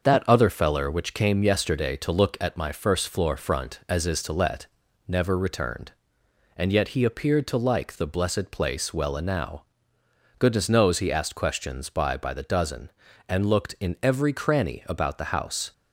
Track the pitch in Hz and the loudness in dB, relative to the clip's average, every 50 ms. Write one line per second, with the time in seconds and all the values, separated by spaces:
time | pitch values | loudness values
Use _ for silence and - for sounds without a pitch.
0 | _ 143 139 - - - 117 - 120 95 - - 85 76 76 71 71 71 78 85 | _ 4 4 4 6 6 6 6 6 4 4 2 0 2 2 0 -2 -2 -2 -4
1 | - - - - 107 104 101 98 101 101 98 - - - 82 76 78 65 69 - | -4 -6 -2 0 2 2 4 4 4 2 2 2 0 -2 -2 -2 -2 -4 -4 -4
2 | - - 85 90 101 95 - - 95 87 - 85 82 78 78 - - 107 95 - | -4 -2 4 4 4 2 2 -4 -6 -6 -4 -4 -6 -6 -6 -2 0 0 0 0
3 | - - - 98 87 78 69 65 - - 82 67 65 65 - - _ - 87 87 | -2 -4 -2 0 0 0 0 -2 0 -2 -2 -2 -2 -8 -12 -16 _ -2 -2 0
4 | 80 87 80 - - - 80 85 90 73 - - - _ _ _ _ _ _ _ | 0 0 -2 -2 -4 -4 0 0 0 0 0 -6 -14 _ _ _ _ _ _ _
5 | _ - 90 90 87 92 92 90 95 92 - - 73 60 58 - - - _ _ | _ -4 -2 0 0 0 0 0 0 -4 -4 -4 -6 -6 -6 -10 -14 -16 _ _
6 | _ _ _ _ _ _ _ _ _ _ _ - 87 95 98 104 101 - - 135 | _ _ _ _ _ _ _ _ _ _ _ -2 0 4 4 4 2 2 0 0
7 | 120 113 - - - 147 147 151 139 - - 120 117 127 120 87 - - - - | 0 0 0 -2 0 2 2 2 0 0 -2 0 2 2 0 0 -2 -6 -6 -6
8 | 85 76 - 87 87 90 - 104 92 - - - 78 67 64 - - - - 82 | -6 -4 0 -2 -2 0 -2 -4 -4 -6 -4 -2 -2 -2 -2 -4 -6 -4 -4 -2
9 | 73 73 69 71 82 90 95 87 - - - 76 _ _ _ _ _ _ _ _ | -2 -2 -2 -2 -2 -2 -2 -2 -4 -6 -10 -14 _ _ _ _ _ _ _ _
10 | _ _ _ _ _ _ _ _ - 127 113 107 90 - 113 117 107 90 87 - | _ _ _ _ _ _ _ _ 2 4 4 2 2 4 4 6 6 6 4 2
11 | 98 80 69 78 80 - - - - 78 - - - 73 65 67 67 - _ 80 | 0 0 0 -2 -2 -4 -6 -2 -2 -2 -2 -4 -6 -6 -8 -8 -10 -4 _ -2
12 | 76 69 67 71 - 65 67 - - - 95 90 85 76 67 57 60 - _ _ | 0 0 -2 -4 -4 -6 -6 -8 -4 0 0 0 0 0 -4 -10 -12 -16 _ _
13 | _ - - _ _ - 95 95 101 104 107 101 - - - _ - 87 85 _ | _ -20 -20 _ _ -2 0 0 2 4 2 2 0 -2 -10 _ -4 -4 -4 _
14 | - 131 131 131 147 147 139 - - - 151 143 107 73 60 - - - 85 - | 0 0 2 2 0 -2 -2 0 0 2 2 2 2 0 -4 -8 -8 -8 -2 -2
15 | 78 69 - - 78 - - 80 - - - - - - _ _ _ _ | -2 -2 -2 -4 -6 -2 -2 -4 -4 -4 -6 -8 -8 -8 _ _ _ _